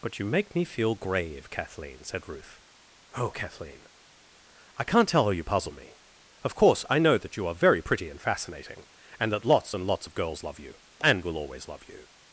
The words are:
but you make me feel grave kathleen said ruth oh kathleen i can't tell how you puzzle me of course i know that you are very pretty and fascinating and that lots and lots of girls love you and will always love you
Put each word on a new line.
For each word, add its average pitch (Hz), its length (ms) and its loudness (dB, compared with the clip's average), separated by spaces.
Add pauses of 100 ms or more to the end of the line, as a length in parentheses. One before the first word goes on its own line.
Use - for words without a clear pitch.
but - 160 -8
you 101 80 -2
make 156 300 0
me 175 100 2
feel 113 300 0
grave 87 560 -4
kathleen 76 520 -10
said - 240 -8
ruth - 320 -14 (560)
oh 120 140 -2
kathleen - 540 -12 (920)
i - 60 -4
can't 226 240 4
tell 147 180 4
how 104 60 4
you 87 120 0
puzzle 92 300 0
me 65 240 -18 (460)
of - 120 -4
course 165 340 6
i 135 80 4
know 156 220 6
that - 180 -8
you 101 80 -2
are 85 80 0
very 95 300 6
pretty 92 280 -2
and 71 120 -14
fascinating - 640 -6 (340)
and 110 140 2
that 104 100 -2
lots 127 320 4
and 92 140 -4
lots 95 200 0
of 82 120 -12
girls 82 260 -4
love 73 160 -8
you 71 220 -16 (200)
and 104 240 2
will 82 140 -4
always 67 300 -10
love 71 200 -14
you - 200 -20 (240)